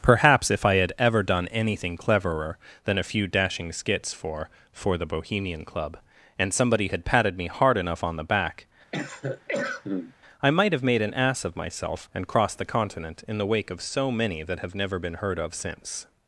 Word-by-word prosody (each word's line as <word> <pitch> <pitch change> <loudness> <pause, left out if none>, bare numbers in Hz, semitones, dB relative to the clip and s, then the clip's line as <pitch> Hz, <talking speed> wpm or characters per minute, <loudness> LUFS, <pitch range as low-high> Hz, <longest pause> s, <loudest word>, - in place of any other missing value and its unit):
Perhaps - - +8
if - - +1
I 95 -1 +7
had 90 -1 +3
ever 120 -3 +5
done 90 -3 +1
anything 105 -6 -1
cleverer 85 -5 0 0.3
than - - +1
a - - +2
few 105 -2 -1
dashing 95 -2 +1
skits - - -2
for 80 0 -7 0.2
for 95 -3 -1
the 85 - -4
Bohemian 85 +1 -4
Club, - - -7 0.4
and 95 +1 +2
somebody 115 -1 +3
had 95 -3 -5
patted 110 -7 +4
me 90 - -4
hard 125 +11 +4
enough 85 -2 -3
on 85 -1 -2
the 75 - -6
back, 80 - 0 1.8
I 140 - +6
might 195 +5 +4
have 135 -4 0
made 120 -3 +4
an 105 - -1
ass 130 0 +2
of - - -6
myself - - -6
and - - -6
crossed - - +2
the - - -5
continent 80 0 -4
in 110 -1 -5
the 100 - 0
wake 105 -2 0
of 90 -1 -8
so 135 +7 -1
many 110 -9 -1
that 90 -1 -5
have 90 +3 -9
never 100 -2 -2
been 85 -1 -6
heard 90 -1 -3
of - - -5
since." - - -7
95 Hz, 195 wpm, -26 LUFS, 85-110 Hz, 1.8 s, Perhaps